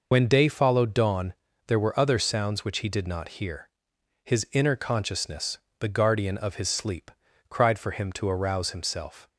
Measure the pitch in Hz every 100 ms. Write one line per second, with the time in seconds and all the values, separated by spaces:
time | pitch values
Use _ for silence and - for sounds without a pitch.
0 | _ 127 120 135 147 - 135 127 120 104
1 | 110 95 92 - _ _ - 113 107 -
2 | 143 123 - 110 104 104 104 - 104 104
3 | 90 85 78 - 98 76 - _ _ _
4 | _ _ - 113 - 139 147 131 - 117
5 | 101 95 - 78 - - _ _ 110 101
6 | 110 107 98 98 104 - 98 - 110 85
7 | - _ _ _ _ - 117 110 104 -
8 | 101 - 101 92 95 95 90 90 - 87
9 | 73 - -